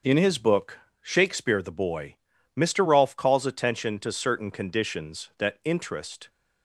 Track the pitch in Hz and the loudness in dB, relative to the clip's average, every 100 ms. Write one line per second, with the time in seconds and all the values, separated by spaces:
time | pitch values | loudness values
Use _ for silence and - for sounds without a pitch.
0 | 131 139 190 147 113 101 - - _ _ | 4 4 4 2 2 2 0 -20 _ _
1 | - 175 147 - - 101 90 82 95 80 | -2 2 2 0 -2 -2 -2 -4 -4 -4
2 | 71 _ _ _ _ - 170 - 180 143 | -10 _ _ _ _ -2 -2 2 6 6
3 | 135 - 131 131 135 - 120 113 117 104 | 6 2 2 2 0 -2 -2 -2 -4 -4
4 | 120 - 131 120 104 - 98 110 107 87 | -6 -4 -2 -2 -6 -6 -4 -2 -2 -6
5 | 78 80 - _ 104 - 151 170 - 76 | -10 -14 -18 _ -4 -4 -4 -4 -4 -10
6 | - - - _ _ _ | -10 -18 -20 _ _ _